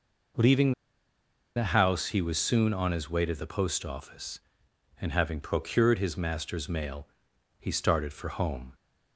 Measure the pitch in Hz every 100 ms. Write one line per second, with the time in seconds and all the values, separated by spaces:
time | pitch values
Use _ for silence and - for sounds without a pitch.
0 | _ _ _ - 120 135 139 127 _ _
1 | _ _ _ _ _ 120 110 110 92 90
2 | - 101 85 80 - 117 110 95 90 85
3 | 76 85 85 78 80 - 92 - 87 69
4 | - - - - _ _ _ _ _ _
5 | 87 80 82 78 - 80 - - 117 107
6 | 95 82 82 78 - 87 78 82 73 71
7 | - _ _ _ _ _ - - - 80
8 | 73 - 82 - 87 64 64 - _ _
9 | _